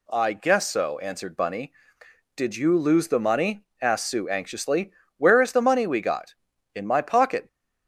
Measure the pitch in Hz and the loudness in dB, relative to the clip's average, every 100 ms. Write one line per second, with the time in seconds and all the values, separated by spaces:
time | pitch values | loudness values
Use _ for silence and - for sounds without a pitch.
0 | - 117 113 101 160 202 - 107 80 73 | -6 -2 -2 -2 0 0 0 -2 -2 -4
1 | 95 92 95 82 85 98 139 _ _ _ | -8 -8 -10 -4 -4 -4 -10 _ _ _
2 | - _ _ - 123 107 151 175 147 165 | -20 _ _ -4 -4 0 0 2 4 2
3 | 165 127 107 120 185 208 _ _ 123 107 | 2 0 2 0 0 -4 _ _ -2 -2
4 | - 123 90 98 92 113 - 151 196 _ | -2 -4 -4 -6 -6 -10 -2 -2 -4 _
5 | _ _ 156 240 254 247 240 262 214 120 | _ _ 4 6 4 2 2 2 0 -2
6 | 95 78 - _ _ _ _ 104 101 135 | -2 -4 -8 _ _ _ _ -10 -2 -2
7 | 147 233 262 98 - _ _ _ | 2 2 2 -2 -8 _ _ _